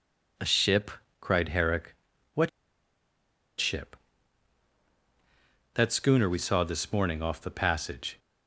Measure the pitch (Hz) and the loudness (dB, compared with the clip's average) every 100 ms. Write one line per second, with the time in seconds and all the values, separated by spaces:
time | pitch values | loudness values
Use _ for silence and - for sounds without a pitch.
0 | _ _ _ _ 101 - - 98 - - | _ _ _ _ -2 0 4 2 0 -18
1 | _ _ - 92 82 87 82 85 - _ | _ _ 0 2 2 0 0 0 -4 _
2 | _ _ _ - 165 _ _ _ _ _ | _ _ _ -4 -4 _ _ _ _ _
3 | _ _ _ _ _ - - 76 - - | _ _ _ _ _ -6 -6 -6 -10 -20
4 | _ _ _ _ _ _ _ _ _ _ | _ _ _ _ _ _ _ _ _ _
5 | _ _ _ _ _ _ _ - 117 - | _ _ _ _ _ _ _ 0 0 2
6 | 139 135 98 87 - 95 85 82 - 104 | 2 4 4 0 0 0 0 -4 -2 0
7 | 92 80 80 82 90 - 92 80 - 67 | 0 0 -4 -4 -10 -2 0 0 -6 -10
8 | - - _ _ | -12 -14 _ _